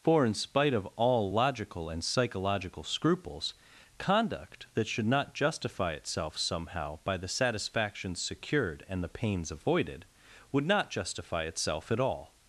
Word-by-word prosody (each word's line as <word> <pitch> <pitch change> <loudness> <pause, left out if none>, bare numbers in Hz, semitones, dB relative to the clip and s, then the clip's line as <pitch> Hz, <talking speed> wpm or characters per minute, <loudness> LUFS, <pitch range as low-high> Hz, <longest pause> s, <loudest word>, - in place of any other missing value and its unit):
For 160 -4 +7
in 110 - +2
spite 130 +8 +3
of 105 -4 0
all 115 -4 +4
logical 105 -7 0
and 80 +1 -6
psychological 100 -1 0
scruples, 175 +4 0 0.4
conduct 210 +2 +1
that 110 -1 +1
should 115 0 0
not 135 +4 +2
justify 125 - 0
itself 75 - -4
somehow 80 -2 -2
by 95 -1 0
the 95 +1 -8
satisfactions 105 -4 0
secured - - -1
and 95 -2 -4
the 85 - -6
pains 90 -5 -2
avoided 80 0 0 0.5
would 140 +1 +2
not 205 +2 +4
justify - - -3
itself - - -2
at - - +2
all. - - -1
105 Hz, 145 wpm, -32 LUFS, 90-135 Hz, 0.5 s, For